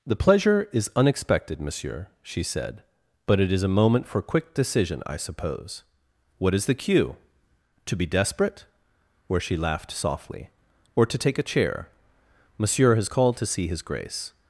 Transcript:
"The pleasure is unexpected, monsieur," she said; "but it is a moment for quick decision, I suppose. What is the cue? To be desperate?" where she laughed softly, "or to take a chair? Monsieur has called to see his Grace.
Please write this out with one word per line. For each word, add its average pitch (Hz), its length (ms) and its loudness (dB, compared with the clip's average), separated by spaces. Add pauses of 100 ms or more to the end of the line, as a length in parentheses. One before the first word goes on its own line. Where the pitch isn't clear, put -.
"The 110 100 0
pleasure 202 600 4
is 110 220 0
unexpected, 123 640 2
monsieur," 73 460 -8 (160)
she - 200 -6
said; - 400 -8 (440)
"but 98 140 4
it 92 100 4
is 95 120 2
a 98 60 0
moment 110 380 4
for 101 160 -4
quick - 320 -4
decision, 90 500 -2
I 73 120 -8
suppose. - 680 -8 (560)
What 95 160 2
is 98 120 0
the 131 80 2
cue? 110 420 2 (720)
To 104 100 -4
be 87 100 0
desperate?" 98 580 -2 (600)
where 90 140 0
she - 160 -4
laughed 78 340 -4
softly, - 600 -6 (440)
"or 117 100 6
to 123 140 -4
take - 180 0
a 147 60 -2
chair? - 460 -2 (680)
Monsieur 117 380 4
has 107 140 0
called 127 320 2
to 110 80 -2
see 90 220 -4
his 85 140 -4
Grace. - 500 -10 (180)